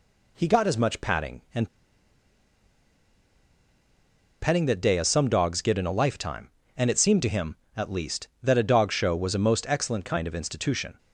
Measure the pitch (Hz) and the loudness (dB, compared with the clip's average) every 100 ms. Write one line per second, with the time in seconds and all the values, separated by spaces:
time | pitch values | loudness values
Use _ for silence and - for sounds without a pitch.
0 | _ _ _ _ 165 226 202 113 113 - | _ _ _ _ 2 2 2 2 0 0
1 | - 82 71 64 _ 120 110 _ _ _ | -2 -2 -2 -12 _ -4 -4 _ _ _
2 | _ _ _ _ _ _ _ _ _ _ | _ _ _ _ _ _ _ _ _ _
3 | _ _ _ _ _ _ _ _ _ _ | _ _ _ _ _ _ _ _ _ _
4 | _ _ _ _ - 175 151 101 107 87 | _ _ _ _ 0 2 2 2 2 2
5 | 82 151 135 104 87 85 - 95 90 95 | 2 2 2 2 2 0 -2 0 -2 0
6 | 139 - 82 58 - _ _ - 123 - | -2 -2 -10 -10 -14 _ _ -4 -2 2
7 | - 208 113 98 80 - _ 110 101 92 | 2 2 2 -2 -4 -10 _ -8 -4 -4
8 | 76 - - _ 120 123 107 123 101 - | -6 -10 -12 _ 0 2 4 4 4 0
9 | 95 85 92 101 107 113 127 143 - 110 | 0 0 -2 0 2 2 2 0 -2 -6
10 | - 165 82 82 - - - 127 - - | -4 -4 -4 -6 -8 -6 -4 -4 -6 -14
11 | _ | _